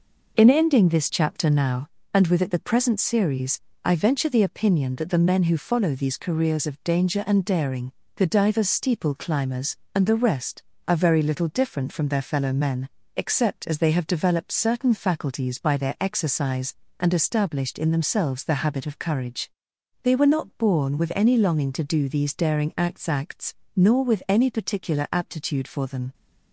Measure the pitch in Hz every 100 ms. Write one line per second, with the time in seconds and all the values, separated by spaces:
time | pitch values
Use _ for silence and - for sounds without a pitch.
0 | _ _ _ - 226 285 320 277 180 160
1 | - - 151 - 156 147 135 127 147 -
2 | - 196 170 175 185 170 - 240 247 202
3 | - 233 175 131 131 - - - - 170
4 | 202 269 302 240 196 - 214 165 131 127
5 | 160 170 175 185 170 165 - 240 190 135
6 | 135 - - 160 160 156 147 143 - 170
7 | 180 202 202 202 185 180 139 127 127 -
8 | - - 170 214 208 214 208 - 269 240
9 | 151 139 - 147 135 127 135 - - 196
10 | 190 220 240 135 - - - - - 165
11 | 170 160 151 147 170 - 262 - 131 -
12 | 147 139 - 143 139 131 147 127 131 -
13 | - - - - 226 - - 156 156 165
14 | 160 160 185 170 - - 226 240 254 220
15 | 190 165 143 - 127 123 156 143 135 -
16 | 190 - 151 - 135 131 127 - - _
17 | 180 165 - 226 196 139 131 - 160 165
18 | 156 220 156 131 - 143 156 135 147 -
19 | 170 139 123 - - _ _ _ _ _
20 | 247 254 285 311 196 _ 220 170 135 147
21 | 165 196 220 247 208 156 139 131 147 160
22 | 139 147 143 - 160 151 151 - 175 -
23 | - 139 143 - - - - - 190 254
24 | 254 208 - 208 254 226 - 196 - 147
25 | 143 175 175 160 - 135 135 - 131 127
26 | 127 - _ _ _